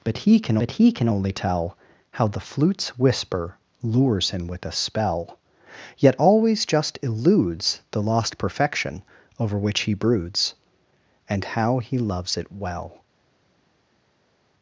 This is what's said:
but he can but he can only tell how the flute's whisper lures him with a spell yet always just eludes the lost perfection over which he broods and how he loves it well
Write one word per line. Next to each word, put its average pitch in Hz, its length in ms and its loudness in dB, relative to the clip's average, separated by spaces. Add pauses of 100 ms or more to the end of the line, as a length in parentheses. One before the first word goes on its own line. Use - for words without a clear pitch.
but - 160 -4
he 214 200 6
can 117 180 0
but 117 160 -2
he 233 180 6
can 117 160 0
only 98 240 0
tell 90 460 -2 (360)
how 117 140 2
the 98 120 -4
flute's - 580 -2
whisper 101 600 0 (260)
lures 120 480 2
him 87 160 -6
with 90 180 -10
a 92 60 -6
spell 85 680 -4 (600)
yet 131 200 6
always 214 480 4
just - 360 -2
eludes 113 800 0 (100)
the 107 100 -2
lost 110 360 0
perfection 98 680 -2 (360)
over 104 180 -2
which 101 240 -2
he 113 120 -2
broods 101 600 -2 (760)
and 101 160 -2
how 120 340 0
he 123 180 -4
loves 95 400 -4
it 87 140 -8
well 87 500 -10 (1600)